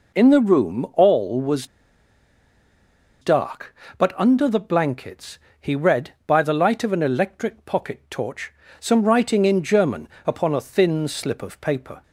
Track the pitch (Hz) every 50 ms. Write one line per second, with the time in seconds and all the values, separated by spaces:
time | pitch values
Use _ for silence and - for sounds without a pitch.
0 | _ _ _ 180 233 262 285 285 233 196 185 143 104 82 90 113 - - _ -
1 | 180 202 175 120 101 90 113 127 135 135 147 135 131 _ _ _ _ _ _ _
2 | _ _ _ _ _ _ _ _ _ _ _ _ _ _ _ _ _ _ _ _
3 | _ _ _ _ _ - 160 135 - - - _ - - _ _ - - - _
4 | 185 185 - - 185 240 262 254 294 277 208 208 208 _ 170 170 165 143 127 -
5 | - - - _ - - - _ _ _ _ _ - - 143 139 151 180 151 123
6 | - - _ _ _ - 151 156 156 151 151 151 170 208 233 226 - 214 190 175
7 | 156 135 127 135 190 190 _ - - 214 - _ _ - - 185 - - - _
8 | _ _ - - 113 117 - - - - _ _ _ - - _ - - 233 226
9 | 208 214 226 247 240 - 226 202 196 196 196 190 156 - 208 208 208 143 101 78
10 | - - - - _ - 147 - 180 160 147 131 - - - - 190 170 160 156
11 | 156 147 - - - 135 120 - - 92 - _ - 156 143 131 131 - 107 -
12 | _ _